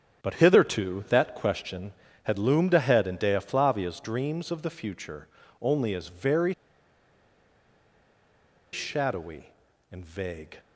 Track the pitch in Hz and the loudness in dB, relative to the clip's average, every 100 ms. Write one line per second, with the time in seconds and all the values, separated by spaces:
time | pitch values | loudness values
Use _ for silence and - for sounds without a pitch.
0 | _ _ 98 - 170 202 156 - 92 95 | _ _ -8 6 8 8 6 -2 -4 -6
1 | 98 123 156 - 110 95 - 90 101 - | 2 2 2 -2 -2 -2 -8 -10 -12 -16
2 | - _ - 101 107 151 180 170 127 120 | -20 _ -4 0 2 2 4 2 4 4
3 | 92 90 104 98 - 131 139 110 90 85 | 2 -2 0 0 0 0 2 0 -4 -6
4 | - 117 143 165 170 160 160 - 110 92 | -8 -6 -4 -6 -8 -8 -8 -8 -10 -10
5 | - 76 - _ - _ 123 147 117 92 | -12 -14 -16 _ -20 _ -2 0 0 -4
6 | 82 90 135 156 175 185 _ _ _ _ | -8 -4 0 0 0 -4 _ _ _ _
7 | _ _ _ _ _ _ _ _ _ _ | _ _ _ _ _ _ _ _ _ _
8 | _ _ _ _ _ _ _ - - 143 | _ _ _ _ _ _ _ -12 -6 -2
9 | 135 98 82 76 - _ _ _ _ 92 | -2 -4 -10 -14 -18 _ _ _ _ -16
10 | 82 95 92 80 78 - _ | -12 -8 -8 -8 -14 -20 _